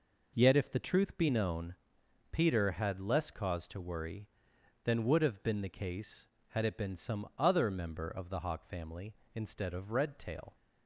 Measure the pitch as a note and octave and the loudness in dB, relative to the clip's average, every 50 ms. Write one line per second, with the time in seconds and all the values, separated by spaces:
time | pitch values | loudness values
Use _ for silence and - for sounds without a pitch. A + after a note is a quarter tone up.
0 | _ _ _ _ _ _ _ A#2 A#2+ C3 C3+ C#3+ B2+ - - B2 - - - F#3 | _ _ _ _ _ _ _ 6 6 8 8 6 4 2 -2 -2 0 2 2 2
1 | G3 - - - E3+ D#3 B2 A2+ G2+ F2+ E2 E2 E2+ F2 F2+ _ _ _ _ _ | 2 2 0 0 0 2 4 2 2 2 0 -2 -4 -6 -10 _ _ _ _ _
2 | _ _ _ _ _ _ - - E3+ E3 B2+ A2 G2+ G2 F2+ - A2 G2+ F#2+ F#2 | _ _ _ _ _ _ 0 2 4 4 4 4 2 2 2 0 0 -2 -2 -2
3 | F#2+ G2+ A#2+ - - - - - G#2+ F#2+ F2 E2+ - - - G2+ F2 F2+ F2 E2 | 0 2 2 2 2 -2 -6 -4 0 0 0 -2 -2 -8 -10 -8 -6 -4 -4 -4
4 | D#2+ E2 F2 G2 G#2 _ _ _ _ _ _ _ _ _ _ _ _ A#2+ A#2 A#2 | -4 -4 -6 -10 -12 _ _ _ _ _ _ _ _ _ _ _ _ 0 2 2
5 | A2 A#2 D3 E3 D#3 C3+ G#2 F#2+ _ A2+ G#2+ G#2 G2 F#2+ - - G2+ F2+ F2 F#2+ | 4 4 4 4 2 0 -2 -2 _ -2 -2 -2 -4 -6 -6 -6 -6 -4 -4 -6
6 | G#2+ - - - - _ _ _ _ _ - A2+ A2 A2 - - G#2 G2 F#2+ F2 | -8 -10 -12 -14 -18 _ _ _ _ _ -4 -2 -2 0 -2 -2 -4 -4 -4 -6
7 | - - A2 G#2 G#2 - _ - C3+ F3 F#3 F3+ B2+ G#2 F#2+ F2+ E2+ E2 D#2+ D#2+ | -4 -4 -4 -4 -4 -8 _ 2 2 4 4 4 2 2 0 -2 -4 -4 -4 -4
8 | D#2+ E2 - - F2+ F2+ G2 E2+ D2+ F2 E2 D#2+ - - - F2 E2 D#2+ D#2+ E2+ | -6 -6 -6 -8 -6 -4 -6 -4 -2 -2 -4 -4 -6 -10 -8 -8 -8 -8 -8 -10
9 | G2 A2 - _ _ _ _ A2+ G#2+ - - - G2+ F2+ E2+ F#2 F#2+ G2+ A2 B2+ | -10 -12 -14 _ _ _ _ -6 -6 -6 -4 -4 -4 -4 -4 -6 -6 -2 -2 -2
10 | D3 D3+ C3+ - - F2+ D#2+ - - - _ _ _ _ _ _ _ | -2 -2 -4 -12 -10 -8 -8 -8 -10 -14 _ _ _ _ _ _ _